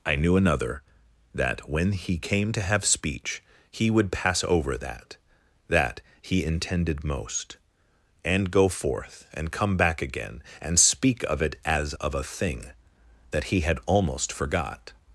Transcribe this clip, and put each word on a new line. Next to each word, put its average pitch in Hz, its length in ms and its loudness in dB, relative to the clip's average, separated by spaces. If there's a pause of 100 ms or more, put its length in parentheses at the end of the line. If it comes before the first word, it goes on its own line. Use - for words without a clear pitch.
I 76 120 2
knew 85 200 4
another 71 460 2 (520)
that, - 360 -4
when 82 220 0
he 95 260 -2
came 101 360 -2
to 113 80 -2
have 101 240 0
speech, - 580 -2 (260)
he 113 220 0
would 110 200 4
pass - 320 0
over 69 340 2
that, 58 400 -12 (500)
that 76 340 0 (200)
he 92 220 0
intended 82 600 -2
most; - 540 -6 (680)
and 95 240 0
go 98 180 6
forth, - 640 -4
and 80 200 -6
come 101 260 0
back 85 240 2
again, 60 400 -8 (180)
and 85 200 0
speak - 460 4
of 76 180 0
it 73 120 -2 (100)
as 76 280 -2
of 73 240 -6
a 69 80 -2
thing, - 480 -6 (600)
that - 140 -2
he 95 180 2
had - 240 0
almost 87 480 0
forgot. - 580 -4 (240)